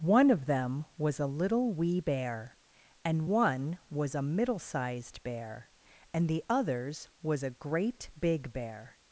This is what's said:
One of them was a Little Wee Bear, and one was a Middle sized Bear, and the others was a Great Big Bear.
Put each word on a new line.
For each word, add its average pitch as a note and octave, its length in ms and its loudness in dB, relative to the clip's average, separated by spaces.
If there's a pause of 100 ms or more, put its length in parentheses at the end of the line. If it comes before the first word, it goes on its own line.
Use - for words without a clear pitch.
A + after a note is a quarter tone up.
One A#3 300 8
of C#3+ 160 2
them C3 380 0 (120)
was D3+ 220 0
a D3 60 0
Little G3+ 480 0
Wee E3+ 260 2
Bear, B2 560 -4 (480)
and D#3+ 240 0
one E3+ 540 2 (100)
was D3 240 -2
a D3 80 -2
Middle F#3 380 0
sized B2 640 -6
Bear, A#2 480 -10 (420)
and E3 140 2
the D#3+ 200 0
others D3+ 640 -2 (140)
was D3+ 180 0
a C3+ 80 -2
Great D#3+ 720 -4
Big D3+ 340 0
Bear. A2+ 440 -10 (140)